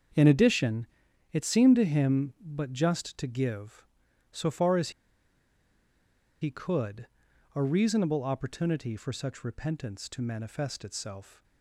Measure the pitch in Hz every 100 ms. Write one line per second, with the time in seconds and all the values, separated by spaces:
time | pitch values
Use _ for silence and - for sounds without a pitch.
0 | _ - 151 143 233 - 123 110 113 _
1 | _ _ _ 160 - 226 262 240 196 147
2 | 135 135 139 - 170 143 135 131 170 170
3 | - - 135 120 127 104 107 - _ _
4 | _ _ _ - 160 - 175 180 160 -
5 | _ _ _ _ _ _ _ _ _ _
6 | _ _ _ _ 151 - - 175 107 104
7 | 117 _ _ _ _ 147 135 175 220 220
8 | 170 151 131 135 131 - 170 156 120 107
9 | - - 139 - 120 - 151 156 120 98
10 | - - 117 110 110 - 139 - 104 -
11 | 107 98 - - _ _